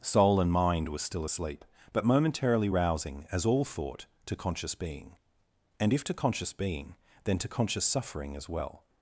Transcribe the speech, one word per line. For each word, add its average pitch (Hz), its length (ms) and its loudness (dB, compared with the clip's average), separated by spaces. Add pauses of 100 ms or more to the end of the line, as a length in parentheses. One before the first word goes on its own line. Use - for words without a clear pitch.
Soul 101 400 6
and 87 100 4
mind 87 380 2
were 73 100 -6
still - 260 -6
asleep, 78 420 -8 (280)
but 104 120 0
momentarily 123 640 4
rousing, 80 640 0
as 90 140 -2
all 131 200 4
thought, - 400 -8 (200)
to 101 100 -4
conscious 85 400 -4
being - 420 -8 (640)
and, 110 140 4
if 143 120 0
to - 80 -4
conscious - 400 -2
being, 82 420 -6 (280)
then 95 140 2
to 107 100 -4
conscious - 380 -2
suffering 71 500 -4
as 71 140 -10
well. 82 340 -6 (180)